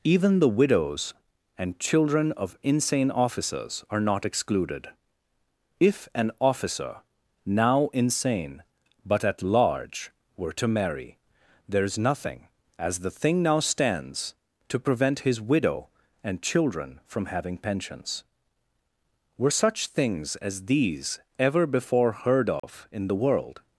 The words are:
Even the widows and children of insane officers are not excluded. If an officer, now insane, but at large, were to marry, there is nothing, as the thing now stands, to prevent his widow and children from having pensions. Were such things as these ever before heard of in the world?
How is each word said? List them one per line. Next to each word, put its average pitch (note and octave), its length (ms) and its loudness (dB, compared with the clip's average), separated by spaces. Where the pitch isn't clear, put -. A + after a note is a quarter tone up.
Even F#3 360 4
the D3+ 100 6
widows G2+ 640 2
and F#2 180 -4
children D#3 540 2
of - 320 -6
insane C#3 480 2
officers - 800 -2
are G#2+ 100 0
not G#2 240 0
excluded. F2+ 640 -2
If G3 360 2
an A2+ 160 0
officer, F#2 560 -2
now A#2 480 4
insane, A#2 720 -2
but G#2 180 0
at G2 200 -2
large, F#2 680 0
were E2 180 -6
to - 140 -2
marry, F2+ 520 -4
there G2+ 140 2
is G2 160 -2
nothing, G#2+ 480 -2
as F2 200 -2
the F2+ 120 -4
thing E3+ 320 0
now D#3 160 4
stands, F2+ 760 -2
to B2+ 100 -2
prevent C3+ 400 2
his B2 200 0
widow G#2 500 0
and F#2 180 -4
children D#2+ 640 -2
from G2+ 220 -6
having F2+ 320 -6
pensions. - 640 -6
Were C3 140 2
such - 380 0
things G2 500 -2
as F#2+ 300 -8
these G2+ 520 0
ever D3+ 300 2
before B2 460 2
heard B2 360 2
of - 400 -6
in G2 180 -6
the G2 80 0
world? G2+ 440 -2